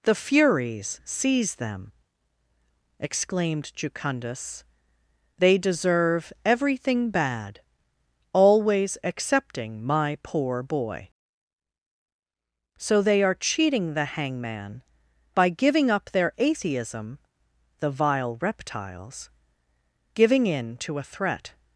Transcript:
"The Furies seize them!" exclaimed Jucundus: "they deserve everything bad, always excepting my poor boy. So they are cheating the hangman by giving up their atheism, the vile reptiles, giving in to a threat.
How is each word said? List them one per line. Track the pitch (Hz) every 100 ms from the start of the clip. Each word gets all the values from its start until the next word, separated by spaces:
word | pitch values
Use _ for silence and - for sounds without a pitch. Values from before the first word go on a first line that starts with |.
"The | -
Furies | 214 - 285 302 160 120 110 101 -
seize | - - 269 262 214 -
them!" | 113 98 101 _ _ _ _ _ _ _ _ _ _ _
exclaimed | - - - 185 165 156 -
Jucundus: | - 147 - 147 127 120 127 - - _ _ _ _ _ _ _ _
"they | 185 190
deserve | 190 170 185 170 170 170 - -
everything | 208 240 277 262 - 247 240
bad, | 185 139 117 101 101 _ _ _ _ _ _ _
always | 185 196 214 214 202 196 -
excepting | 180 - - 269 _ - 113 110
my | 117 156 147 151
poor | - 160 131 123
boy. | 131 151 113 82 95 _ _ _ _ _ _ _ _ _ _ _ _ _ _ _ _ _
So | - 208
they | 202 202
are | 190
cheating | 185 - - 311 262 170
the | 151 143 -
hangman | 139 127 117 110 101 117 _ _ _ _ _
by | - 180
giving | 165 269 302 262
up | 202 -
their | 196 175 -
atheism, | 285 311 180 131 113 117 110 135 _ _ _ _ _ _
the | 147
vile | 139 151 139 123 117
reptiles, | 185 - - 110 98 90 101 - - _ _ _ _ _ _ _ _
giving | - 220 262
in | 226 143 117 123
to | - 143
a |
threat. | 139 - 190 - - - _